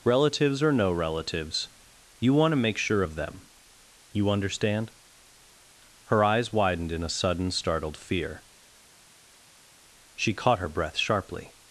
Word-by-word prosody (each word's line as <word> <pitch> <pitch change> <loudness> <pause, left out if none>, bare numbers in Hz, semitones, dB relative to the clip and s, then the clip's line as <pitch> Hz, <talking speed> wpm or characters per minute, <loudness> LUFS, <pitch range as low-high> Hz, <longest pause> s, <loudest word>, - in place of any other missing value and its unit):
Relatives 145 +3 +3
or 155 - +5
no 100 -8 +3
relatives, 80 -1 -3 0.5
you 125 +3 +4
want 155 +2 +5
to 135 -5 +2
make 110 -2 +1
sure 105 -3 +1
of 85 -4 -3
them. 75 - -9 0.6
You 100 -1 +1
understand?" 105 +2 -1 1.1
Her 105 -1 +4
eyes 110 +2 +2
widened 90 -6 +1
in 85 0 -4
a 80 - -5
sudden 90 +1 0
startled 80 -4 -2
fear. - - -5 1.7
She - - +1
caught - - +2
her - - -4
breath - - -5
sharply. - - -1
100 Hz, 135 wpm, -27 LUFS, 85-120 Hz, 1.7 s, or